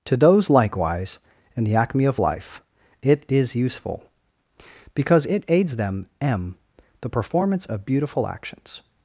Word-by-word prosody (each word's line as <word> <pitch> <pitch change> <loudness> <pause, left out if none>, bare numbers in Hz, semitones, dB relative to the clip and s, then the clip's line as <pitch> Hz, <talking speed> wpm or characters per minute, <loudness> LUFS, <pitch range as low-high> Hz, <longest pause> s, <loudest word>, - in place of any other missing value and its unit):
To 130 - +1
those 180 +7 +6
likewise 95 - +1 0.4
in 115 - -2
the 110 0 0
acme 130 +4 +2
of 135 -2 0
life - - -3 0.4
it 145 +2 +3
is 135 -2 +1
useful, 125 +1 -4 0.9
because 150 +2 +3
it 200 0 -2
aids 170 -5 +2
them 95 -3 -5
m 100 -10 -3 0.5
the - - -7
performance 190 +2 -1
of 105 -3 -8
beautiful 140 +5 -1
actions. - - -11
130 Hz, 140 wpm, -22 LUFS, 110-150 Hz, 0.9 s, those